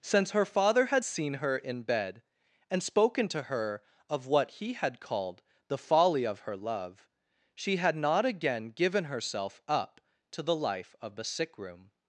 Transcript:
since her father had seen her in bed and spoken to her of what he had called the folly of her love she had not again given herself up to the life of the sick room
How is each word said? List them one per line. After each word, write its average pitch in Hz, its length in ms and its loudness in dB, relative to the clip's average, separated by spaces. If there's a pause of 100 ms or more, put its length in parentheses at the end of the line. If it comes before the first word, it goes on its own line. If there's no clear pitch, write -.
since 196 300 2
her 208 140 4
father 220 420 4
had 262 180 2
seen 147 320 -4
her 135 220 -2
in 123 260 -6
bed 107 380 -2 (480)
and 185 120 0
spoken 226 480 2
to 143 140 -4
her 110 400 -4 (260)
of 135 180 -4
what 139 240 4
he 226 220 -8
had 135 260 -4
called 95 420 -6 (260)
the 135 100 -2
folly 160 480 4
of 104 160 -4
her 104 140 -8
love 98 540 -8 (440)
she 196 220 -2
had 170 200 2
not 156 300 2
again 135 460 -2
given 180 340 0
herself 110 600 -6
up 139 320 -2 (320)
to 165 100 -8
the 160 140 0
life 101 460 -4
of 101 140 -12
the 107 80 -8
sick - 340 -6
room 95 340 -14 (160)